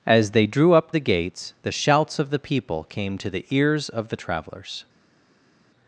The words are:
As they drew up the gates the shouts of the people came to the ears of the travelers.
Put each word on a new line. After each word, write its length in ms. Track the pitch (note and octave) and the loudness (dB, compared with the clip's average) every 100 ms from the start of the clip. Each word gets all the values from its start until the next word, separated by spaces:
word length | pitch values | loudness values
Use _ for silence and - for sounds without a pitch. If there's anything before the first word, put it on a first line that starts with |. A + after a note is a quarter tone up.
As 260 | - A2+ G#2 | 4 4 4
they 160 | A2 G#2+ | 2 2
drew 260 | C3 E3 | 4 4
up 200 | D#3+ - | 4 2
the 80 | D#3+ | -4
gates 540 | B2+ F2+ F2 - - _ | 0 0 -2 -8 -20 _
the 80 | G#2 | -8
shouts 480 | - - C#3+ D#3 - | -2 2 2 0 -4
of 100 | C#3 | -4
the 120 | C#3+ | -6
people 420 | - C3+ - D#2+ | -2 -4 -2 -8
came 340 | D#2 - G2 G2 | -6 -8 -6 -6
to 120 | G2+ | -6
the 140 | F2+ - | -8 -2
ears 380 | C3+ D3 D3+ C#3 | 0 2 0 -4
of 220 | A2+ A2 | -8 -8
the 80 | A2+ | -10
travelers. 680 | - E2 - - - - - _ _ _ _ _ _ _ _ _ | -6 -6 -6 -16 -14 -16 -18 _ _ _ _ _ _ _ _ _